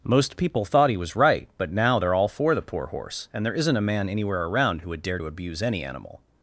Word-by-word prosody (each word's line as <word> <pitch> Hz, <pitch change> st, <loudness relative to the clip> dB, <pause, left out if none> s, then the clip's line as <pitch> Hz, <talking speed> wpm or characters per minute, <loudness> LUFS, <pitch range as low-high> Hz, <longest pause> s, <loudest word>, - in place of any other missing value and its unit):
Most 135 Hz, +1 st, +3 dB
people 175 Hz, -, -1 dB
thought 145 Hz, +6 st, +5 dB
he 115 Hz, -, 0 dB
was 85 Hz, -2 st, -7 dB
right, -, -, +5 dB
but -, -, -4 dB
now 115 Hz, +5 st, +3 dB
they're 90 Hz, -1 st, +1 dB
all 95 Hz, +2 st, +4 dB
for 150 Hz, +9 st, +1 dB
the -, -, -2 dB
poor -, -, -7 dB
horse -, -, -9 dB
and 105 Hz, -, -4 dB
there 115 Hz, -, -1 dB
isn't 160 Hz, 0 st, +2 dB
a -, -, -1 dB
man 105 Hz, -1 st, -1 dB
anywhere 100 Hz, -4 st, -2 dB
around 80 Hz, -1 st, +1 dB
who 90 Hz, -, -12 dB
would 80 Hz, -2 st, -8 dB
dare 90 Hz, -1 st, -3 dB
to 80 Hz, -2 st, -7 dB
abuse 85 Hz, +3 st, -8 dB
any 115 Hz, -7 st, -1 dB
animal. 70 Hz, 0 st, -11 dB
100 Hz, 260 wpm, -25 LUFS, 90-120 Hz, -, thought